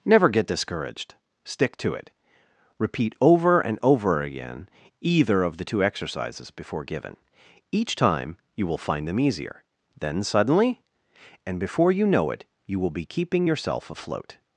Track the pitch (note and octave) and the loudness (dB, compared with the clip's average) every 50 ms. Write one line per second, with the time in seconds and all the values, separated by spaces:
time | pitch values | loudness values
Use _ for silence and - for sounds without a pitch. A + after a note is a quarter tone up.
0 | _ G3 G#3+ G#3+ F#3 C#3+ G2+ A2+ G2+ - F2+ - - - F2+ D#2+ C#2+ B1 A1 - | _ 6 6 8 8 6 4 2 2 2 -2 -4 -4 -6 -6 -6 -6 -8 -10 -14
1 | - - - _ _ _ _ _ _ - - - C3+ B2 - - - G#2+ C#2+ - | -16 -16 -18 _ _ _ _ _ _ -18 -2 -2 -2 -2 -2 -4 -4 -4 -4 -4
2 | - - _ _ _ _ _ _ _ _ _ _ _ _ _ _ A2 G#2 - - | -10 -16 _ _ _ _ _ _ _ _ _ _ _ _ _ _ -4 -4 -2 -2
3 | A#2 A2 - _ B2+ D#3 E3+ E3+ E3 F3 F3 E3+ - - A2 - - C3 C#3+ A#2+ | -2 -2 0 _ 6 6 6 6 4 4 2 2 2 0 -4 0 4 4 4 4
4 | G2+ G2 E2+ D2 D2 C#2+ C2+ C2 B1+ B1 B1 C#2 F#2+ _ _ _ _ _ _ _ | 4 0 0 0 -2 -4 -8 -10 -10 -10 -12 -14 -14 _ _ _ _ _ _ _
5 | - E3+ F3 E3 C3 G#2 G2+ F#2+ F2+ F2 D#2 E2 F2+ - A#2 G#2 F#2 G2+ - - | -2 2 2 2 4 4 4 2 2 0 -2 -6 -8 -4 0 0 0 0 0 -4
6 | F2+ - - - A#1+ A#1+ A#1 - B1 - _ - D#2+ - - D#2 C#2+ - D#2+ D2 | -10 -8 -6 -6 -8 -8 -10 -14 -18 -16 _ -16 -12 -10 -10 -10 -8 -8 -8 -10
7 | - G1+ - _ _ _ _ _ - - _ _ _ _ - G#3 A#3 - - - | -10 -12 -16 _ _ _ _ _ -20 -20 _ _ _ _ -4 -4 -2 -2 0 2
8 | C#3 G#2 D#2+ C#2 B1+ D2 E2+ _ _ _ _ - G2+ E2+ D#2+ D2 - - D#2+ D2 | 2 2 2 0 -4 -8 -12 _ _ _ _ -4 -2 -2 -2 -4 -2 -2 -2 -2
9 | D2+ D#2+ F2+ A2+ C#3+ C#3+ G#2 D#2 C2 - - - _ _ _ _ _ _ _ - | -2 -2 -2 0 0 0 -2 -2 -10 -12 -14 -18 _ _ _ _ _ _ _ -8
10 | - D2+ D2+ F#2 G#2+ - - G#2+ G#2 A#2 D3+ F#3+ A3+ B3+ A#3+ _ _ _ _ _ | -6 -4 -4 -4 -4 0 0 2 2 4 2 2 2 0 -2 _ _ _ _ _
11 | _ _ _ _ - - - _ _ F#2+ F#2 F2+ F#2+ F#2 - - E3+ F3+ F#3+ F#3+ | _ _ _ _ -20 -20 -20 _ _ -8 -6 -4 -6 -4 0 2 4 4 4 2
12 | G#3+ G#3 F3+ A2+ D#2+ C#2 A#1 - - _ _ _ _ - F#2+ F#2+ F2+ F2 D2+ F2 | 2 2 4 2 2 0 -4 -8 -12 _ _ _ _ -6 -4 -2 -2 -2 -2 -6
13 | E2 _ - E3+ F3 - - F3 F3+ E3 D#3 - - - B1+ A#1+ - - - - | -8 _ -6 -6 -4 -2 0 0 0 0 0 -2 -2 -4 -4 -4 -6 -10 -16 -14
14 | - - C#2 - - - - _ _ _ _ | -10 -8 -8 -8 -10 -14 -20 _ _ _ _